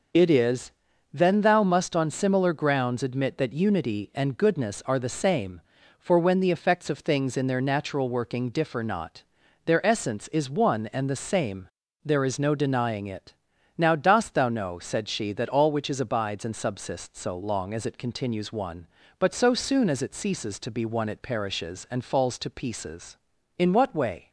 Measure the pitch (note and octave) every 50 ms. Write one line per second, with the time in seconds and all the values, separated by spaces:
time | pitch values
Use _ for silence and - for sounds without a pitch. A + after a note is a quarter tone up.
0 | _ _ - E3+ F3+ E3+ D#3 B2+ A#2 A#2+ B2+ B2+ - - _ _ _ _ _ _
1 | _ _ - C#3 F3 F3+ G3 G#3 G3 G#3+ G#3+ A3 G#3 F#3 F3 F#3 F3 - - E3+
2 | D#3+ D#3 - - - G3 G3 F#3+ F#3 F3+ D#3+ C3+ D3+ D3 C#3+ C3+ B2+ B2 B2 A2+
3 | C#3 C3 B2 C3+ C#3 B2 - - C#3 A#2 G2+ D3+ F#3+ G#3+ G3+ F3+ B2+ A#2+ G#2 G#2
4 | G2+ - _ - C#3 C#3 B2 - G3+ G#3+ F3+ D3+ A#2+ G#2 G2 - - - C3 C3+
5 | A#2+ B2 - - - G3 F3+ C3+ G2 F#2 F2+ E2 _ _ _ _ _ - _ _
6 | _ - F3 F3 E3 F3+ F#3 F#3+ F#3+ F3+ E3+ - - F#3 F3+ - - - D3 -
7 | _ - D3+ C#3 C3+ C3 - C#3 C3 C3 B2+ B2+ C3 C#3 C#3 D3 - - - C#3+
8 | C3 B2 B2 B2 A#2 _ - A#2+ B2 B2 G#2+ D#3 D#3 - - B2 A2+ A2 G2 E2+
9 | D#2+ - _ - _ _ _ _ _ _ _ _ _ - E3 E3 - G3+ A#3 -
10 | - C#3+ G#2+ G2+ - - - D#3+ D3 B2+ C#3 F#3+ A#3 G3 B2+ A2 A2 A2 - C3
11 | C3+ C3+ C#3 - - - - F#3 D3+ G#2+ F#2+ F#2+ F#2+ - _ _ _ _ _ _
12 | _ D3 D3+ C#3+ C3+ C3 B2 - C#3+ D3 D3+ C#3 D3 C3+ C3+ B2 A#2+ A#2 A2 G2+
13 | G2+ G2+ F#2+ F2 _ - _ _ _ _ _ _ _ _ _ - E3 D#3+ E3 D3+
14 | B2+ F#3 G3+ A3+ G#3+ - _ D3+ C3 A#2+ A#2 A2+ G2 F2+ F2 F2 - - - A2+
15 | G#2+ - - - A2+ G#2 G2+ G2+ A#2+ - - C#3 D3 D#3 D3 D3 - - C#3+ B2+
16 | C3 G#2+ B2+ A2+ A2 G#2 G#2 G2+ - A#2 A2 - - A2+ G2+ - - - F2+ F2
17 | - - _ - - G#2+ F#2 F2+ G2 G#2 G#2 G2 F#2 G2 G#2+ A2+ - A#2+ - -
18 | - A#2+ A2 - C3+ B2 A2+ G#2+ G#2 - - G#2+ F#2+ F2 E2+ F2+ E2+ _ _ _
19 | _ _ _ _ F#3 F#3 - - B3 A#3+ B3+ - - - C4+ C4+ B3 F3+ C#3+ B2+
20 | C3+ - - - - G#3 F3+ - - G#2+ G2 - - C3 A2 B2 A2+ A2 A2+ A2+
21 | A2 G#2+ G2+ - - - B2+ G#2+ G2+ G2 - - - E2 F#2 F#2+ - _ B2 B2+
22 | - - - C#3 C3 B2+ A#2+ - - C#3 _ - - B2 G#2 - - D#2+ D#2+ F2
23 | - - - _ _ _ _ _ _ _ _ - F3+ F3+ F3+ A3+ C4+ C4 - D#3
24 | C3 G#2+ F2 - _ _